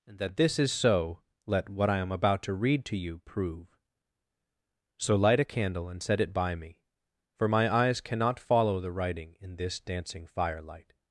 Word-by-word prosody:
And 105 -3 -20
that 95 0 -5
this 160 +3 +3
is 140 -3 +3
so 85 -8 +2 0.2
let - - 0
what 100 +1 0
I 100 - +2
am 95 0 -3
about 100 +2 +2
to 100 - -3
read 125 +7 +1
to 105 - -5
you 85 -3 -7
prove; 85 -3 -6 1.3
so 105 - +2
light 105 +6 +6
a - - +4
candle 95 -9 -4
and 90 0 -9
set 105 0 +1
it 100 - -1
by 90 -1 0
me, 80 0 -15 0.5
for 110 - +1
my 110 0 +3
eyes 125 +1 +4
cannot 120 +1 -1
follow 110 -5 +3
the 90 -1 -6
writing 85 -3 -5
in 95 -2 -14
this 90 +3 -5
dancing 90 -4 -8
firelight.' 80 -1 -6
95 Hz, 190 wpm, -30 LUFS, 90-110 Hz, 1.3 s, light